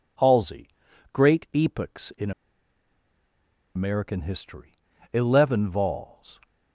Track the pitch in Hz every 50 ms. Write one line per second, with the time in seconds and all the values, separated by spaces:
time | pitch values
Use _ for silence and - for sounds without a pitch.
0 | _ _ _ - 131 131 127 120 98 - - 58 - _ _ _ _ _ _ _
1 | _ - - - 135 147 160 165 - _ - 147 160 151 _ - 92 - _ -
2 | - - - - 104 104 95 _ _ _ _ _ _ _ _ _ _ _ _ _
3 | _ _ _ _ _ _ _ _ _ _ _ _ _ _ _ 92 95 98 104 104
4 | 101 - 104 92 76 92 95 - - - - 76 - _ _ _ _ _ _ _
5 | - _ - 117 123 120 127 143 147 135 127 104 104 95 87 101 101 92 76 -
6 | - - - _ _ - - _ _ _ _ _ _ _